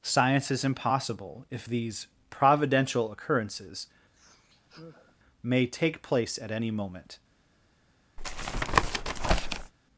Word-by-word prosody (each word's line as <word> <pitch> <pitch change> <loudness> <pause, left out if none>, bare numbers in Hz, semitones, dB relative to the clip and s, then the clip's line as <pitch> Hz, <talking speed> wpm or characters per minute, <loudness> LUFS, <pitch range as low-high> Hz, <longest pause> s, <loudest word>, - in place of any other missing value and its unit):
Science 135 0 +4
is 135 -2 0
impossible 130 -4 -2
if 120 - -9
these 115 -2 -4 0.2
"providential 135 -5 +4
occurrences" 105 0 -3 1.6
may 125 +1 +3
take 160 +6 -1
place 115 - 0
at 110 -1 -9
any 115 +1 -2
moment. 100 -6 -7
125 Hz, 80 wpm, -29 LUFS, 110-135 Hz, 1.6 s, Science